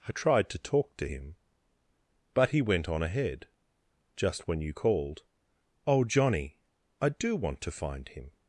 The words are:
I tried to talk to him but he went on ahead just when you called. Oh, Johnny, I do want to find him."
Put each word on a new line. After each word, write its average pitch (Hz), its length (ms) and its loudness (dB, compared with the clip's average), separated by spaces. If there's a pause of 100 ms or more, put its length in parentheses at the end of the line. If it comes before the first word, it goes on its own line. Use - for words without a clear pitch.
I - 40 -6
tried 123 380 4
to - 80 -8
talk - 400 0
to 71 100 -2
him 69 300 -8 (960)
but 131 180 4
he 147 100 2
went 95 260 2
on 80 160 0
ahead 87 460 -4 (640)
just - 320 -2
when 82 140 0
you 76 120 -4
called. 78 500 0 (680)
Oh, 135 160 4
Johnny, 113 560 0 (420)
I 147 80 2
do 226 260 -2
want 85 260 -4
to 85 100 -6
find 69 400 -8
him." 69 240 -14 (160)